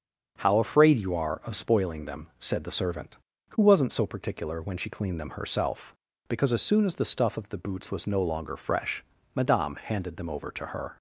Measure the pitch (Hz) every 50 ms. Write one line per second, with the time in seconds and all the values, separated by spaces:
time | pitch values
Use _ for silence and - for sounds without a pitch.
0 | _ _ _ _ _ _ _ - - 98 101 110 110 - - 147 151 156 147 117
1 | 95 92 87 82 80 78 78 - - - - - - - 117 104 95 87 80 78
2 | 76 71 71 78 78 - _ _ - - 113 90 78 85 - - 98 90 85 73
3 | 64 - - _ _ _ _ _ _ _ - - 208 208 101 165 135 110 - -
4 | 110 - - 98 - 107 92 - 85 78 80 82 82 98 92 92 - - - -
5 | 107 95 90 80 76 71 - - - - - 107 90 67 57 - - - _ _
6 | _ _ _ _ _ _ 120 - 143 127 120 113 - - 208 214 208 190 - -
7 | 180 - - - 123 107 - 113 98 _ - 92 - 104 95 92 - - 98 87
8 | - 104 101 98 92 82 80 80 80 76 73 - - - - 95 - - - -
9 | _ _ _ _ _ _ _ 131 127 - 131 101 78 73 73 - - - 110 101
10 | 87 92 78 - 80 - 76 73 - - - - - - - - - - - _